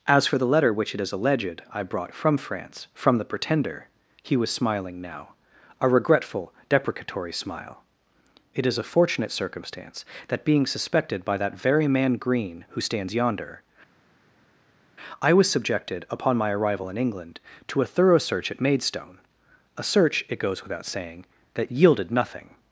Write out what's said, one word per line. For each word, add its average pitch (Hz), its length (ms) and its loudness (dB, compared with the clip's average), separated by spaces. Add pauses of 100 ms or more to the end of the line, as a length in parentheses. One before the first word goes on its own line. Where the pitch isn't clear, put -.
"As 143 200 4
for 139 100 0
the 127 100 2
letter 135 260 4
which 104 220 -4
it 101 60 -4
is 92 100 -4
alleged 101 500 -2 (100)
I 104 120 -6
brought 92 320 -6
from 151 220 2
France - 560 -10
from 123 240 4
the 107 80 -2
Pretender," 123 640 -2 (360)
he - 120 0
was 117 140 0
smiling 98 500 -4
now, 80 360 -14 (440)
a 135 80 2
regretful, 123 680 4 (160)
deprecatory 110 600 -2
smile, - 520 -10 (720)
"it 123 100 -2
is 113 140 0
a 101 40 -6
fortunate 165 480 2
circumstance - 720 -8 (260)
that, - 160 -4
being 147 200 4
suspected - 580 -2
by 101 140 -2
that 101 160 -2
very 147 340 2
man 131 280 2
Green, 101 540 -2
who - 120 -6
stands 101 320 -4
yonder, 113 480 -2 (1600)
I 147 120 4
was 190 160 6
subjected, 104 600 -2
upon 120 260 0
my 107 140 0
arrival 101 380 -2
in 95 80 -8
England, 98 420 -4 (300)
to 143 120 0
a 117 60 2
thorough 180 320 6
search - 320 -2
at - 80 -8
Maidstone - 640 -2 (560)
a - 80 -8
search, - 440 2
it 120 120 -6
goes 95 240 -2
without 87 240 -8
saying, 87 400 -10 (260)
that - 180 -4
yielded 123 380 4
nothing. - 460 -4 (160)